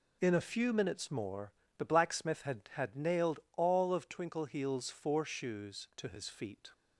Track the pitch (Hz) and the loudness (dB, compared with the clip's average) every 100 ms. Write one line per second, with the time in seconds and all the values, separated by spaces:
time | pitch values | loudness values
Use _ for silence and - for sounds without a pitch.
0 | _ _ 180 175 - 226 247 214 190 - | _ _ 4 4 2 0 2 2 2 -2
1 | - 131 98 98 104 _ _ - 147 160 | -4 -2 -2 -6 -8 _ _ -8 4 6
2 | 170 - 160 156 147 113 - - 120 131 | 6 0 -2 -2 -2 -6 -6 -4 -4 -2
3 | 156 175 170 151 _ - 175 185 180 180 | 0 2 2 0 _ 0 4 4 4 0
4 | - - 175 165 143 147 135 131 123 - | -2 -8 -6 -4 -4 -2 0 0 -4 -4
5 | 156 151 156 - 131 107 104 95 - - | 0 2 0 -6 -6 -6 -8 -12 -14 -12
6 | 113 104 - - 107 - - _ _ | -10 -10 -12 -8 -10 -10 -20 _ _